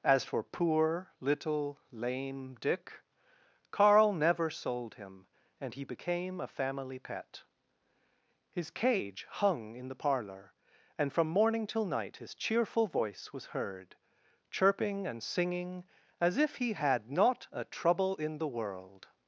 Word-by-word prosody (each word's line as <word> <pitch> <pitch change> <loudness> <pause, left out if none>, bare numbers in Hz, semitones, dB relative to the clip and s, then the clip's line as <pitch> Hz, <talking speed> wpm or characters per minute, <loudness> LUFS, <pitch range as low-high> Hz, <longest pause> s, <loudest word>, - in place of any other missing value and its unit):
As 135 -1 +6
for - - -1
poor, 165 +2 +1
little, 145 +1 -1
lame 130 +2 -5
Dick, - - -1 0.8
Carl 210 +1 +8
never 165 0 +3
sold 125 -6 -5
him, 95 -2 -15 0.3
and - - -7
he 140 - -6
became 175 +5 -4
a - - -4
family 135 -1 -4
pet. 130 - -10 1.1
His 170 -2 -5
cage 195 - 0
hung 135 - 0
in 125 +1 -9
the 130 - -8
parlor, 105 -9 -2 0.4
and 145 -2 0
from 165 -1 +3
morning 220 +5 +3
till 220 +1 0
night - - -3
his - - -11
cheerful 225 0 +1
voice 110 - -3
was - - -9
heard, 95 -2 -6 0.5
chirping 200 +1 +2
and 115 -10 -5
singing 180 +5 -2 0.4
as 175 +1 +3
if 300 0 +3
he 245 -4 0
had 130 - +1
not 200 - +3
a - - -5
trouble 190 +3 +2
in 155 -2 -4
the 160 - -1
world. 100 -6 -7
155 Hz, 140 wpm, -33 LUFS, 125-190 Hz, 1.1 s, Carl